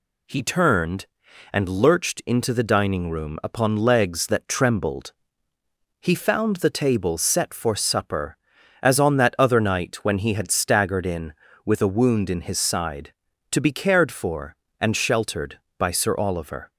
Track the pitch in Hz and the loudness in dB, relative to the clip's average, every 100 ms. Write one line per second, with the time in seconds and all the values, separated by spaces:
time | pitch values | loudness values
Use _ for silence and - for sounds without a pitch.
0 | _ _ _ 139 - 180 170 98 82 95 | _ _ _ -6 -4 0 2 2 0 -6
1 | - _ _ - - 98 92 95 131 175 | -10 _ _ -20 -6 -4 -2 2 4 4
2 | - - - 123 120 120 107 104 101 95 | -2 -8 -2 -2 0 -2 2 2 2 -2
3 | 87 82 78 78 - 113 110 107 113 120 | -2 -4 -6 -8 -8 -2 -2 2 4 4
4 | 98 82 - 104 - - 127 107 80 67 | 2 -2 -2 -2 -2 0 0 0 -2 -6
5 | - _ _ _ _ _ _ _ _ _ | -14 _ _ _ _ _ _ _ _ _
6 | - 175 - 208 220 196 156 - 143 117 | -2 0 0 0 -2 0 0 0 0 0
7 | 90 82 - 180 - - 117 104 - 107 | 0 -2 0 0 -2 -4 -2 -2 -2 -2
8 | - 82 73 - _ _ _ _ 131 135 | -4 -6 -6 -12 _ _ _ _ 2 4
9 | 143 139 120 - 131 117 104 92 87 - | 4 4 2 4 4 4 4 0 -2 -4
10 | 104 101 113 104 90 - - 110 95 95 | -2 0 0 -2 -2 -2 2 2 2 0
11 | 90 85 80 - _ _ - 107 104 98 | -2 -4 -8 -14 _ _ -2 2 2 2
12 | 127 113 92 87 85 90 - 90 82 71 | 2 2 0 -4 -4 -4 -2 -2 -4 -8
13 | 71 _ _ _ _ - 143 - 196 185 | -14 _ _ _ _ 0 0 0 2 2
14 | 147 - 95 78 71 _ _ _ 110 104 | 2 -2 -6 -6 -10 _ _ _ 0 0
15 | - 113 107 - 73 - _ _ 90 87 | 0 -2 -2 -6 -8 -10 _ _ -2 0
16 | 113 - 101 87 82 67 - | -2 -2 -2 -4 -8 -12 -12